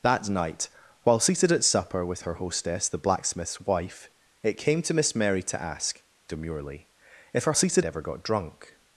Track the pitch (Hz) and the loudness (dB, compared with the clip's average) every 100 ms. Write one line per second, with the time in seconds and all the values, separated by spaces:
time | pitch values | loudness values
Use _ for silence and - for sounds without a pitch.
0 | 123 123 104 98 82 - - - - _ | 4 2 0 -2 -2 -4 -10 -10 -20 _
1 | - 113 - 180 180 160 - 104 - 92 | 4 4 4 4 4 4 4 2 0 -4
2 | 90 90 90 82 90 - 85 87 - 85 | -2 -4 -6 -6 -4 -4 -4 -2 -2 0
3 | 98 92 - 90 85 - - 90 90 - | 2 2 0 -6 -8 -6 0 0 -2 -12
4 | - _ _ _ 110 - - 160 - 160 | -20 _ _ _ -2 0 0 0 2 2
5 | 147 117 104 95 - - 82 - - - | 2 2 2 2 0 -6 -6 -6 -6 -8
6 | _ _ - 80 80 78 71 73 _ _ | _ _ -10 -8 -6 -6 -8 -12 _ _
7 | - - - 123 160 147 185 190 85 78 | -20 -20 -4 0 2 2 2 2 0 -6
8 | 76 65 - 90 80 - - _ _ | -8 -8 -2 -2 -2 -14 -20 _ _